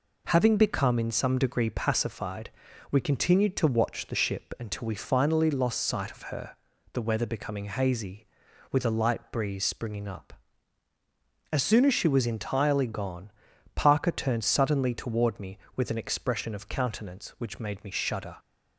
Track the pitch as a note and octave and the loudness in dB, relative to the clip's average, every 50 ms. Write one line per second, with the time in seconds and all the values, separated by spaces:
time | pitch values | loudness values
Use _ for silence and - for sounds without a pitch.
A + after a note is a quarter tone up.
0 | _ _ _ _ _ - - E3+ F3 A3 A3 G3+ G#3+ G#3 - - C#3+ B2+ A#2+ A#2 | _ _ _ _ _ 2 4 6 6 6 6 6 4 2 4 2 2 2 4 2
1 | A2+ A#2 - - - B2+ C3 B2+ C3 B2 - B2+ A#2 A2 - - - - C3+ - | 0 -2 -2 0 0 0 2 2 0 0 0 0 -2 0 -2 -2 -2 0 0 0
2 | - A#2 - - G#2 F#2 F#2 G#2+ A2+ - - - - - - - - - - C3+ | -2 -4 -6 -6 -6 -6 -6 -8 -12 -14 -16 -20 -20 -20 -20 -20 -8 0 0 0
3 | - - C#3 - - - F3+ F#3+ G#3 G#3 - - - D3 B2 A#2 G#2+ - - - | 2 2 -2 0 4 4 4 4 4 2 2 2 0 2 4 2 2 2 -2 -12
4 | - - A#2+ - - - G#2+ - _ _ - - A#2+ G#2 - - A#2 A2+ G#2+ - | -8 -6 -2 -2 -2 -2 -2 -6 _ _ -10 -10 -8 -8 -6 -6 -4 -4 -4 -6
5 | - - C3 B2+ C3+ D#3 D#3+ D#3+ D#3+ D#3+ D3 C3 B2+ B2 - - - - - G2+ | -2 0 2 2 4 4 2 2 2 2 2 0 0 -2 -2 -4 -4 -4 -4 -4
6 | G2 G#2 - - - - - F2 E2+ - - _ _ _ _ _ _ - - B2+ | -4 -6 -10 -12 -12 -10 -8 -8 -10 -12 -16 _ _ _ _ _ _ -6 -6 -4
7 | A2 A2+ A2 A2 A#2 G#2+ A#2 G#2 - - G#2+ G2+ G2+ G2+ G2+ B2+ C3 C3 B2+ A2 | -2 0 0 0 0 -2 -4 -6 -6 -6 -6 -6 -6 -6 -2 0 2 2 2 0
8 | A2+ F#2 F#2+ G#2 _ _ _ _ _ _ _ - - _ - G2+ - A#2 A2 A2 | -4 -8 -10 -12 _ _ _ _ _ _ _ -20 -10 _ -2 0 2 2 2 2
9 | A2+ A#2 A#2 - - _ - A#2 G#2+ G2+ G2 F#2+ - - - _ A#2 G#2+ G#2+ G#2 | 2 2 0 -2 -6 _ -4 -4 -2 -2 -2 -4 -4 -6 -4 _ -6 -6 -6 -6
10 | G2+ G2+ F#2+ - - _ - - _ _ _ _ _ _ _ _ _ _ _ _ | -6 -6 -8 -10 -12 _ -20 -20 _ _ _ _ _ _ _ _ _ _ _ _
11 | _ _ _ _ _ _ _ _ _ _ - C#3+ - - G#3+ A#3+ C4 C#4+ A#3+ - | _ _ _ _ _ _ _ _ _ _ -2 -2 2 4 4 6 6 4 2 2
12 | - D#3 C3+ C3+ A#2 A#2+ A2+ G#2 - - - C3+ C#3+ D3+ C#3+ C#3 C3+ A#2+ G#2+ - | 2 4 4 4 2 2 -2 -4 -4 -2 0 2 2 2 2 2 0 0 -2 -4
13 | G2+ F#2+ F2 F2 F#2+ G#2+ _ _ _ _ _ _ _ - _ - - D3 D3 D3+ | -4 -4 -6 -8 -12 -16 _ _ _ _ _ _ _ -8 _ 4 6 6 6 6
14 | - F3 - - - C#3 A#2+ A2+ - - - - C#3 C3+ D3+ C#3 C3 B2+ A#2+ - | 2 -2 -2 0 -2 0 0 0 0 0 2 2 2 2 2 2 2 0 -2 -2
15 | - A#2+ A2 A#2 A#2+ A#2 G#2 - G2+ F#2+ F#2+ - - - - - B2 - A#2 A2+ | -4 -2 2 2 2 2 0 -2 -10 -10 -10 -14 -18 -10 -4 -4 -2 -2 -2 -4
16 | - - - - - B2+ A#2 - - A#2 G#2+ G2 - - - - B2+ A#2+ G2 - | -4 -4 -6 -2 -2 -2 -2 -2 -4 -6 -6 -6 -6 -6 -2 -2 0 -2 -2 -6
17 | G#2+ F#2+ F2+ G2 - - - _ A#2 G#2+ - - A2+ G#2 G2+ G2+ - G2+ - - | -8 -10 -10 -12 -14 -18 -8 _ -8 -8 -6 -6 -6 -6 -6 -6 -8 -8 -6 -4
18 | - - - G2 - F2 F2 - _ _ _ _ _ _ _ | -4 -2 -4 -4 -6 -8 -14 -14 _ _ _ _ _ _ _